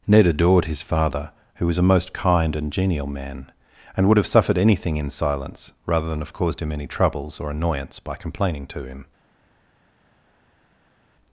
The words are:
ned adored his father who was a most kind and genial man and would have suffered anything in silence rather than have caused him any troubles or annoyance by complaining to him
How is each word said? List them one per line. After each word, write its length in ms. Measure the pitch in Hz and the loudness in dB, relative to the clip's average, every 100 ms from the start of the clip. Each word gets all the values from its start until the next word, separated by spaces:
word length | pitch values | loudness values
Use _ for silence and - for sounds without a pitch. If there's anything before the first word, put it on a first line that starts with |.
| - | 6
ned 180 | 107 | 6
adored 400 | 90 76 85 92 | 6 4 4 4
his 160 | 78 76 | 2 -6
father 500 | - 80 78 71 73 _ _ _ | -2 0 0 -2 -10 _ _ _
who 100 | 85 | -2
was 120 | 82 | 2
a 40 | |
most 320 | 92 92 - | 4 4 0
kind 420 | - 92 87 80 78 | -4 0 2 2 -2
and 160 | 76 | -4
genial 340 | 95 95 76 71 | -2 -2 -2 -4
man 460 | 71 69 67 65 _ _ _ - - | -8 -10 -12 -16 _ _ _ -10 0
and 120 | 95 | 4
would 100 | 107 | 4
have 80 | 92 | 6
suffered 320 | 117 104 87 | 2 4 2
anything 380 | 104 98 82 76 | 4 2 0 -4
in 140 | 73 | -4
silence 600 | - 78 71 67 - - _ - | -2 -2 -2 -6 -12 -16 _ -2
rather 220 | 82 80 | -2 0
than 120 | 78 | -6
have 120 | 76 | -8
caused 300 | - 87 76 | -4 -2 -2
him 100 | 78 | -6
any 140 | 76 73 | -6 -8
troubles 540 | - 90 73 76 - | 0 0 0 -10 -8
or 100 | 76 | -6
annoyance 500 | 76 85 73 67 - | -4 -2 -2 -6 -12
by 160 | - 71 | -10 -10
complaining 500 | 80 - 98 73 69 | -10 -4 -4 -4 -8
to 160 | 76 | -10
him 220 | 65 67 - _ _ _ _ _ _ _ _ _ _ _ _ _ _ _ _ _ _ _ _ _ _ | -10 -14 -18 _ _ _ _ _ _ _ _ _ _ _ _ _ _ _ _ _ _ _ _ _ _